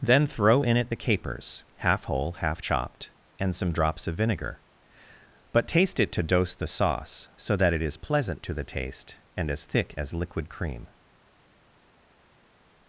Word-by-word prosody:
Then 135 +3 +7
throw 115 0 +5
in 120 -2 +4
it 120 -1 0
the 115 - -1
capers, - - -2
half - - +2
whole, 75 +6 -2
half 80 0 -2
chopped, - - -2 0.3
and 95 -2 0
some 90 -2 +1
drops 80 -1 0
of 80 - -2
vinegar, 110 -4 -1 0.9
but 120 - +4
taste 175 -4 +4
it 105 - +3
to 90 - 0
dose 90 +1 +2
the - - -5
sauce - - 0
so 105 - 0
that 90 -2 +4
it 80 -1 0
is 80 -1 -1
pleasant 110 - -1
to - - -5
the - - -5
taste 65 +1 -6 0.2
and 75 - -1
as 70 +1 -1
thick - - -1
as 70 -1 -4
liquid 85 -2 -5
cream. - - -7
90 Hz, 170 wpm, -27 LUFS, 80-115 Hz, 0.9 s, Then